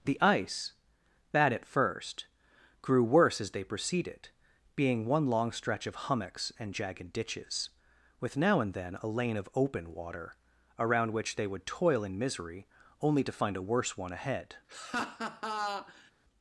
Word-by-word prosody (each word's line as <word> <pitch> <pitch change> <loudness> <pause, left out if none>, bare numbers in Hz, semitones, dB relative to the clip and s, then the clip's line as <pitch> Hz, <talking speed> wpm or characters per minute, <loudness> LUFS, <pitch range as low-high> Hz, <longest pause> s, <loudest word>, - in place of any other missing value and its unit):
The 140 - 0
ice, - - +4 0.6
bad - - +7
at - - -5
first, - - 0 0.6
grew 130 -2 +5
worse 155 +9 +7
as 100 -4 -5
they 100 - -4
proceeded, 175 - -3 0.5
being 125 -6 +2
one 145 +4 +3
long 115 -1 +2
stretch - - -3
of - - -7
hummocks - - -1
and 105 -4 -8
jagged 90 -1 -6
ditches, 115 - -3 0.5
with - - -5
now 200 +9 +5
and 100 -5 -3
then 90 -1 -7
a 110 - -6
lane 115 0 0
of 100 - -6
open 130 -12 0
water 85 +1 -10 0.5
around 115 -1 +3
which 110 -1 -1
they - - -1
would 95 -1 -7
toil 170 -11 +3
in 95 -2 -6
misery 95 -6 -4 0.3
only 150 -2 +4
to - - -4
find 100 -2 -1
a 95 - -4
worse 115 +4 0
one 90 -2 -7
ahead. 90 - -5
110 Hz, 155 wpm, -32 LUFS, 95-130 Hz, 0.6 s, bad